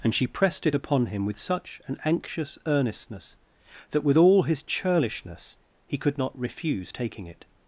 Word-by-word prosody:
And 115 - +2
she 130 - +3
pressed 195 +3 0
it 155 -2 +3
upon 140 -3 +1
him 100 -2 -4
with 105 0 -3
such 180 +9 -4
an 135 - -6
anxious 155 -1 -2
earnestness, 140 -7 -2 0.6
that 150 -1 +1
with 145 +1 +5
all 185 +3 +9
his 160 -3 -1
churlishness 140 - -2 0.3
he 140 - -4
could 145 +2 -1
not 130 0 -3
refuse 125 - -4
taking 115 -6 -6
it. 85 - -17
140 Hz, 170 wpm, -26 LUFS, 115-160 Hz, 0.6 s, all